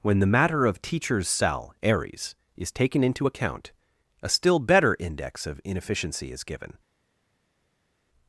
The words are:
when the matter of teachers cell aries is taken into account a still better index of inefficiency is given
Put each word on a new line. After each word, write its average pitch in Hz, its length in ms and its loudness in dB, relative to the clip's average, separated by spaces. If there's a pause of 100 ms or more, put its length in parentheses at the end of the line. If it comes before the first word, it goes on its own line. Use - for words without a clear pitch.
when 101 160 4
the 95 80 6
matter 135 400 4
of 101 160 2
teachers 120 480 -2
cell 73 460 -2 (100)
aries - 500 -2 (220)
is - 160 -8
taken 131 320 0
into 127 240 0
account 120 460 -4 (500)
a - 80 -8
still 175 300 2
better 147 400 4
index 76 480 -8
of 71 180 -8
inefficiency 90 680 -6
is 62 120 -12
given - 320 -12 (1500)